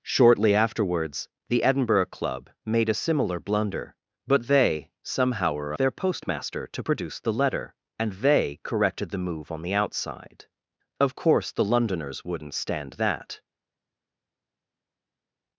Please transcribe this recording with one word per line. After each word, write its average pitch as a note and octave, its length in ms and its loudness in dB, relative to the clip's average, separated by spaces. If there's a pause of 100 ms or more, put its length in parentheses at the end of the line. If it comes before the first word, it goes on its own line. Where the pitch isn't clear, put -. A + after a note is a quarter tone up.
Shortly A2+ 500 6
afterwards, F2+ 720 0 (220)
the B2 140 2
Edinburgh A#2 440 2
Club C2+ 420 -6 (160)
made A2 240 2
a A2 40 0
similar A2 460 0
blunder, G2 560 -2 (320)
but B2 200 0
they, G#2+ 440 2 (120)
somehow G#2 500 0
or D2 240 -4
their C3 140 0
postmaster D#2 840 -6
to A#2 100 -8
produce A2+ 400 -4
the A2 120 -2
letter, A2 420 -2 (240)
and A2 140 -2
they F#2+ 500 2
corrected G2+ 480 0
the G2 80 -4
move E2+ 320 -4
on D#2+ 120 -6
the F#2 120 -4
outside. - 720 -4 (520)
Of C#3 160 2
course C#3 380 2
the A2 120 0
Londoners G2 600 0
wouldn't D2+ 300 -6
stand D2 400 -6
that. F2 460 -4 (2250)